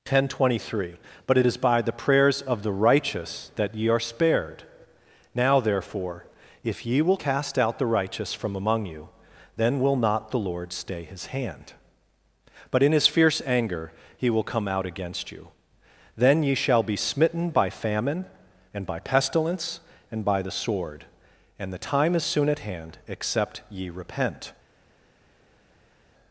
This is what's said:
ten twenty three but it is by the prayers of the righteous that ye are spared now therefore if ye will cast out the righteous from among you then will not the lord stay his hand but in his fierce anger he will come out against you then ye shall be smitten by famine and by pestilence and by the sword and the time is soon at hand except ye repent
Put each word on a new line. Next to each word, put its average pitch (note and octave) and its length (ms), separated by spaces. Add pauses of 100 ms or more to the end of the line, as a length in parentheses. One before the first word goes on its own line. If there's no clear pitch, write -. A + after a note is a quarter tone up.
ten C3+ 220
twenty B2+ 380
three F2+ 300 (320)
but B2+ 100
it B2 100
is A#2+ 120
by A#2+ 240
the A2 100
prayers C#3 500
of B2 220
the G#2+ 80
righteous G#2 840
that G#2 200
ye A2 140
are A#2 100
spared A2+ 640 (720)
now C3 240
therefore F#2+ 680 (380)
if A2 220
ye B2+ 160
will F3+ 160
cast C#3+ 420
out A#2 220
the B2+ 80
righteous G2+ 480
from G2+ 200
among A2 300
you D#2 240 (480)
then B2 220
will C3+ 180
not A2 320
the B2 100
lord F2 320
stay F2 320
his F2+ 240
hand B2 460 (960)
but C3 140
in D3 100
his D3+ 140
fierce D#3+ 400
anger G2+ 440 (280)
he B2 100
will A2 140
come G#2+ 240
out F#2+ 180
against F2+ 460
you E2+ 160 (680)
then C#3 280
ye C#3 100
shall B2 300
be G2+ 120
smitten E3+ 540
by G2+ 220
famine B2 560 (480)
and G2 100
by E2+ 140
pestilence D#3+ 840 (300)
and A2 120
by G2 200
the F#2 80
sword F2 540 (540)
and F#2+ 140
the F#2 60
time D#3 360
is D#3+ 80
soon D3 260
at D3 100
hand E2+ 480
except - 640
ye F#2 180
repent F2+ 640 (1800)